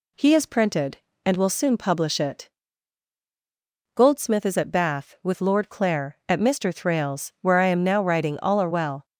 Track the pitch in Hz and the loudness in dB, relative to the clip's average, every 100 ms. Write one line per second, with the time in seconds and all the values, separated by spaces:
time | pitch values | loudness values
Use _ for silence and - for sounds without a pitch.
0 | _ - 285 311 - 240 214 165 139 - | _ 0 4 4 2 0 0 0 -4 -8
1 | _ _ 190 185 190 - 285 233 - 170 | _ _ -2 0 0 0 0 0 0 0
2 | 156 - 143 - - _ _ _ _ _ | -2 -2 -4 -6 -20 _ _ _ _ _
3 | _ _ _ _ _ _ _ _ _ - | _ _ _ _ _ _ _ _ _ 4
4 | 262 285 - 208 202 190 151 180 170 143 | 4 4 -2 0 0 -2 -2 0 0 -4
5 | - - 180 180 185 202 196 - 190 156 | -10 -8 -6 -2 0 0 -2 -4 -2 -2
6 | 139 - - 175 226 285 190 - 180 165 | -4 -12 -4 0 0 0 -4 -4 -2 -2
7 | 143 139 - _ 185 180 185 180 180 208 | -2 -6 -12 _ 0 2 2 2 0 0
8 | 185 165 160 147 190 202 175 170 151 139 | 0 0 -2 -4 -2 0 0 -2 -4 -6
9 | _ | _